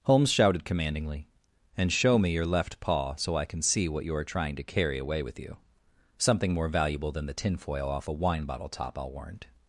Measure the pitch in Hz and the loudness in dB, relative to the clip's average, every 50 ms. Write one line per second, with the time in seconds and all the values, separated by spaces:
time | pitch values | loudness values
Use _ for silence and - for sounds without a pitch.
0 | _ - 135 135 143 131 - - 110 101 90 82 - - 95 85 80 76 76 76 | _ 6 6 6 6 4 6 6 6 6 6 2 -2 -2 -2 0 0 0 -2 -2
1 | 78 76 73 73 76 _ _ _ _ _ _ _ _ _ _ - 92 90 - - | -4 -4 -6 -8 -10 _ _ _ _ _ _ _ _ _ _ 0 0 2 2 4
2 | - 127 123 113 95 87 82 82 82 85 87 87 80 - - _ - - 85 73 | 4 6 6 6 4 4 2 2 2 2 2 0 0 -2 -8 _ -2 0 0 0
3 | 67 67 69 - - - 85 76 73 - - 82 - - - 110 92 80 76 76 | 0 -4 -4 -6 -4 -2 -2 -2 -2 -4 -4 -2 0 0 2 2 0 0 -2 -4
4 | - 82 78 76 76 - - 95 80 73 73 71 71 - - 101 85 76 67 65 | -4 -2 -2 -4 -4 -4 -4 -4 -2 -2 -4 -8 -10 -4 0 0 0 0 0 -2
5 | 67 69 78 78 69 58 - - 67 - - - _ _ _ _ _ _ _ _ | -4 -2 -2 -2 -4 -6 -8 -12 -14 -14 -16 -18 _ _ _ _ _ _ _ _
6 | _ _ _ - - - 117 90 104 90 90 85 80 80 78 85 78 76 73 71 | _ _ _ 0 2 2 2 2 2 0 2 0 0 0 2 2 2 2 0 -2
7 | 76 76 73 80 73 71 71 - - 104 90 78 - - 71 69 69 69 69 71 | -4 -4 -4 -4 -6 -6 -6 -2 -2 -2 -2 -2 -4 -6 -4 -2 -2 -2 -2 -4
8 | - - 78 76 87 90 85 78 76 69 65 62 - 73 - - - 64 - 69 | -4 -6 -4 0 0 0 0 0 -2 -6 -6 -8 -8 -10 -8 -6 -8 -6 -6 -8
9 | 65 65 67 67 69 78 92 - - - _ _ _ | -8 -8 -10 -12 -12 -12 -14 -16 -18 -20 _ _ _